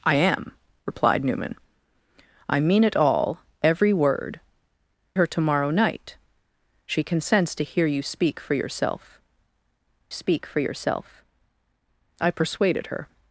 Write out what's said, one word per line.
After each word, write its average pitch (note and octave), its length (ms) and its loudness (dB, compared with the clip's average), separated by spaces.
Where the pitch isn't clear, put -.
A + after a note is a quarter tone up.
'I D#3 120 2
am,' E3 360 0
replied - 380 0
Newman. - 320 -4
'I C#3+ 120 0
mean F#3+ 220 4
it G#3+ 140 0
all. C3 420 2
Every E3 320 4
word. C#3+ 460 0
Her F3+ 120 4
tomorrow D3 460 0
night. - 440 0
She - 160 -2
consents F3 540 0
to D3+ 80 -4
hear E3 240 0
you C#3 160 -2
speak - 360 -2
for - 140 -2
yourself - 680 -4
speak - 340 -2
for - 140 -4
yourself. - 640 -6
I F3 100 0
persuaded - 580 -2
her. - 200 -10